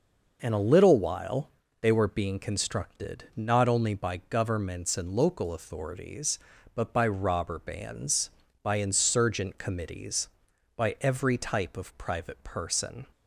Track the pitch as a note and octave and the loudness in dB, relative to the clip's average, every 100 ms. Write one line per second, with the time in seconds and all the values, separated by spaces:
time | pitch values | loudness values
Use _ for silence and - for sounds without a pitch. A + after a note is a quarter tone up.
0 | _ _ _ _ B2+ G#2+ G#2 E3 G3 C3+ | _ _ _ _ -2 0 6 8 10 8
1 | E2+ F2 F2 - D#3 _ _ _ A2+ A2+ | 4 -4 -4 -6 -6 _ _ _ 2 4
2 | G#2 - G2 F#2+ - G2+ - G#2+ E2+ - | 2 0 -2 -4 -4 -4 -2 -4 -6 -10
3 | - - - - A2 A#2+ B2 A#2+ A2 G2+ | -10 -10 -12 -8 2 4 6 4 2 0
4 | F#2 F2+ _ A#2 A2+ A2 F#2+ F2+ F2 - | -4 -6 _ -2 0 0 -2 -4 -4 -4
5 | F2 G2+ E3+ E3+ F2+ E2 - F2 D#2 - | -2 2 2 2 -6 -6 -10 -10 -8 -10
6 | E2+ G2 D3 - - - - - A2 A#2+ | -12 -6 -4 -4 -10 -20 -10 -4 -2 0
7 | A#2 G2 F#2+ F2 E2+ D#2+ - E2+ G#2+ A2+ | 0 0 0 0 -2 -8 -10 -10 -10 -10
8 | C#3 - - _ _ _ G#2+ G#2 G2 - | -2 -2 -2 _ _ _ -2 0 0 0
9 | - B2 A#2 G#2+ F#2+ - - F2+ E2 G2 | 2 4 2 2 -6 -6 -6 -6 -6 -10
10 | G#2 - - _ _ _ _ - A2 - | -6 -6 -6 _ _ _ _ -2 -2 0
11 | C3+ C3 C3+ B2 - A2+ F2+ - - - | -2 0 0 0 0 -2 -2 -6 -12 -10
12 | - F2 - - - - E2+ - - - | -6 -6 -6 -14 -10 -8 -4 -4 -4 -10
13 | C3 _ | -16 _